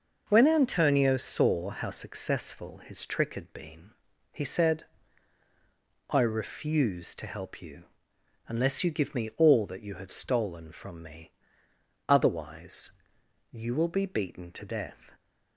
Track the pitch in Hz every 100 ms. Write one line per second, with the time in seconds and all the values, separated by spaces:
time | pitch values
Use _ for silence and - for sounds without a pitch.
0 | _ _ _ 214 285 320 262 - 156 139
1 | 135 135 - - 127 87 92 104 107 -
2 | - - - 139 - - 87 85 - 104
3 | - - - - 85 - 78 78 98 _
4 | _ _ _ - 143 - 160 160 - _
5 | _ _ _ _ _ _ _ _ _ _
6 | - 143 120 110 - - 151 156 120 87
7 | 92 - 104 104 95 - 82 73 - _
8 | _ _ _ _ - 117 131 - 175 151
9 | 139 123 110 - 160 123 101 95 104 92
10 | 95 - - 123 104 85 80 - 104 85
11 | 82 78 82 _ _ _ _ _ _ _
12 | - 139 135 85 76 80 87 - - _
13 | _ _ _ _ _ 113 117 127 170 185
14 | 190 - 95 - 87 - 98 113 85 -
15 | - - _ _ _